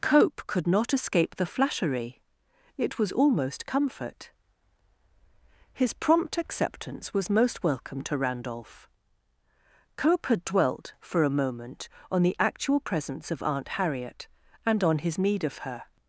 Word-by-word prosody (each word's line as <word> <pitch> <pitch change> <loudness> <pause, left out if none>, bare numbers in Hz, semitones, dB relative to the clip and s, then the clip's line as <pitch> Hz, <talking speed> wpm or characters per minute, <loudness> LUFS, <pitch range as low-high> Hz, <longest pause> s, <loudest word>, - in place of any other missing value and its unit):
Cope 300 +2 +5
could 180 -4 -1
not 210 +9 +3
escape 190 -11 +2
the 185 - 0
flattery; 145 - -1 0.6
it - - -2
was 210 -4 +1
almost 240 - +2
comfort. 275 -1 -3 1.4
His 255 -3 0
prompt 330 +1 +3
acceptance 335 - -4
was 195 -1 0
most 225 +4 +3
welcome 135 -4 -2
to 145 - -2
Randolph. 125 -3 -5 1.1
Cope 340 +2 +2
had 225 -8 +2
dwelt, 190 -10 +1
for 165 -3 +1
a 145 - +3
moment, 130 -3 -3 0.2
on 185 -1 +2
the 180 +2 +3
actual 285 +1 +2
presence 155 - -4
of 165 - -4
Aunt 140 -3 -2
Harriet 140 -10 -3 0.4
and 220 -2 +3
on 160 -3 +3
his 170 +1 -2
need 200 -1 +1
of 145 - -3
her. 125 -3 -8
175 Hz, 140 wpm, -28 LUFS, -, 1.4 s, Cope